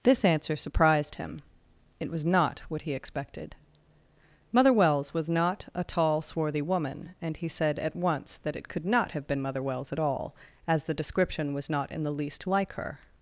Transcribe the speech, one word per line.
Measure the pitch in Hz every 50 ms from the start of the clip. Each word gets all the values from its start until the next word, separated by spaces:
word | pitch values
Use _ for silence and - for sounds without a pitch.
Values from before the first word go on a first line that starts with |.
| _
This | 240 262 - -
answer | 185 160 156 - - 156
surprised | 143 - 147 - - 165 156 156 151 147 - -
him; | - 160 156 143 156 - - - - _ _ _ _ _ _ _ _
it | - -
was | 165 160 147
not | 165 185 185 156 127 - - - -
what | 160 151 -
he | 160 135
expected. | 131 - - - 135 139 - - - 156 - - - _ _ _ _ _ _ _ _ _ _ _ _ _ _ _ _ _ _ -
Mother | 240 254 269 254
Wells | 220 185 156 147 143 143 - -
was | 165 151 160
not | 165 165 170 175 190 - - - _
a | 180 175
tall, | - - 175 160 156 151 156
swarthy | 156 - - 165 156 151 143 147
woman, | 147 160 185 175 151 135 - - - 175 - _
and | 170 165 156
he | - 175 160
said | - - 165 151 147 -
at | - 160 -
once | 175 175 180 156 131 - - - -
that | - 156 -
it | - - -
could | - 175 156
not | 185 233 240 202 -
have | - 151 139 -
been | 143 139
Mother | 135 135 131 135
Wells | 131 135 127 127 139 -
at | 147 151
all, | 156 147 131 - - - - - - - _ _ -
as | - 165 156 -
the | - 151
description | 143 151 - - 196 185 - - - 151 143
was | 143 139 143 -
not | 156 143 139 -
in | - 160 151
the | 147
least | 147 143 147 143 - - -
like | 180 190 196 196 - -
her. | - - - 143 - - _ - _